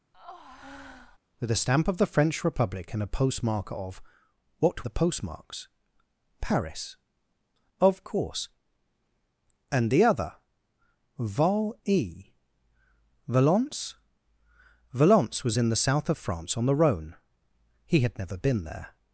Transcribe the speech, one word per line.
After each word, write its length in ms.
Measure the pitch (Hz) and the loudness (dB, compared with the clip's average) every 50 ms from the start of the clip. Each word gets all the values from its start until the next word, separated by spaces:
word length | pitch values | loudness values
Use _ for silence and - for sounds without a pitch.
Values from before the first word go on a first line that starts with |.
| _ _ _ 180 247 359 381 330 - 254 254 269 269 269 277 277 277 262 262 254 - - - _ _ _ _ _ | _ _ _ _ -20 -20 -20 -20 -20 -20 -20 -20 -20 -18 -18 -18 -18 -18 -20 -20 -20 -20 -20 _ _ _ _ _
With 100 | 123 110 | -4 -2
a 60 | 113 | -2
stamp 320 | - - - 127 147 156 - | -2 0 0 0 2 2 0
of 80 | 185 | 0
the 100 | 175 214 | 0 -2
French 380 | - - 151 147 143 147 - - | 2 2 2 2 2 0 -2 -4
Republic 480 | 170 - - 120 95 95 95 87 - - | -4 0 0 -2 -2 -2 -10 -10 -8 -6
and 100 | 107 104 | -6 -4
a 40 | |
postmark 640 | 95 - - 131 135 - - 127 113 107 104 95 - | -2 0 0 0 0 0 -2 -2 -2 -2 -2 -6 -8
of 320 | - 104 95 95 92 - - - _ _ _ _ _ _ _ _ _ _ | -10 -8 -8 -10 -12 -14 -18 -20 _ _ _ _ _ _ _ _ _ _
What 280 | - 180 - - | 0 0 0 -2
the 100 | - - | -12 -6
postmarks? 760 | _ - - 180 - - - 85 73 - - _ - - - _ _ _ _ _ _ _ _ _ _ _ _ _ _ _ | _ 0 0 0 0 -4 -8 -10 -10 -14 -16 _ -16 -16 -16 _ _ _ _ _ _ _ _ _ _ _ _ _ _ _
Paris. 560 | - - - 135 90 78 - - - - - _ _ _ _ _ _ _ _ _ _ _ _ _ _ _ _ _ | -2 0 0 0 0 -2 -8 -12 -14 -14 -16 _ _ _ _ _ _ _ _ _ _ _ _ _ _ _ _ _
Of 240 | 185 196 190 - _ | 4 4 4 2 _
course. 460 | - - 196 113 - - - - - _ _ _ _ _ _ _ _ _ _ _ _ _ _ _ _ _ _ _ _ _ _ _ _ | -6 -4 -4 -4 -4 -6 -10 -10 -10 _ _ _ _ _ _ _ _ _ _ _ _ _ _ _ _ _ _ _ _ _ _ _ _
And 180 | 143 127 117 110 | -2 0 2 2
the 140 | 123 156 220 | 4 4 4
other? 320 | 240 180 104 85 - - _ _ _ _ _ _ _ _ _ _ _ _ _ _ _ _ - | 4 4 0 -4 -8 -8 _ _ _ _ _ _ _ _ _ _ _ _ _ _ _ _ -6
VAL 560 | 120 107 98 120 151 180 202 214 220 208 - _ _ | -6 -4 0 2 2 2 2 0 -2 -4 -6 _ _
E? 480 | - 202 180 117 87 82 87 - _ _ _ _ _ _ _ _ _ _ _ _ _ _ _ _ _ _ _ _ | 2 2 2 2 -2 -8 -14 -20 _ _ _ _ _ _ _ _ _ _ _ _ _ _ _ _ _ _ _ _
Valence? 680 | - 117 131 135 147 180 220 262 302 - - - - - _ _ _ _ _ _ _ _ _ _ _ _ _ _ _ _ _ _ _ | 0 2 4 6 6 4 4 2 0 -4 -10 -10 -10 -12 _ _ _ _ _ _ _ _ _ _ _ _ _ _ _ _ _ _ _
Valence 500 | - 120 143 180 220 202 123 - - - | 0 4 6 6 6 6 4 0 -6 -4
was 140 | - 123 101 | -4 -2 0
in 140 | 120 117 113 | 2 2 2
the 120 | 113 - | 0 0
South 280 | - 143 135 147 - - | 0 0 0 0 0 -2
of 80 | 156 - | -4 -4
France 400 | - - 87 85 82 - - 117 | -4 -6 -6 -6 -6 -6 -4 -2
on 80 | 117 | 0
the 100 | 131 139 | 0 4
Rhone. 400 | 143 165 147 107 80 78 78 - _ _ _ _ _ _ _ _ _ _ _ _ _ _ | 4 4 4 2 0 -6 -12 -16 _ _ _ _ _ _ _ _ _ _ _ _ _ _
He 140 | _ - 151 | _ 2 2
had 180 | 120 117 - - | 2 2 -2 -4
never 180 | 95 - 98 | -8 -8 -8
been 280 | 92 - 139 127 107 82 | -2 0 0 0 0 -4
there. 300 | 76 71 - - - _ _ _ _ | -6 -10 -12 -14 -16 _ _ _ _